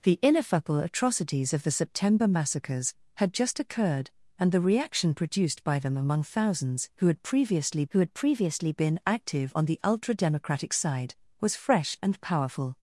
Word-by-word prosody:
The 180 -3 +5
ineffable 185 - +3
atrocities 160 - 0
of 155 - 0
the 155 - -1
September 200 - +2
massacres 140 -7 0 0.2
had 200 -2 0
just 250 +4 0
occurred, 175 - -1 0.3
and 180 -1 +3
the 185 -1 +3
reaction 195 - +2
produced 165 +1 -1
by 145 -2 +1
them 135 -1 -2
among 145 +3 0
thousands 150 - -1
who 180 - +3
had 165 -3 +2
previously 180 - 0
who 195 - +3
had 175 -2 +1
previously 190 - 0
been 160 +2 -1
active 150 - -1
on 155 0 +2
the 160 0 -2
ultra 220 +4 +1
democratic 150 -7 -1
side, 130 -6 -1 0.3
was 215 -2 +1
fresh 225 - +1
and 195 -1 -1
powerful. 135 -5 -3
170 Hz, 160 wpm, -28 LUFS, 145-205 Hz, 0.3 s, The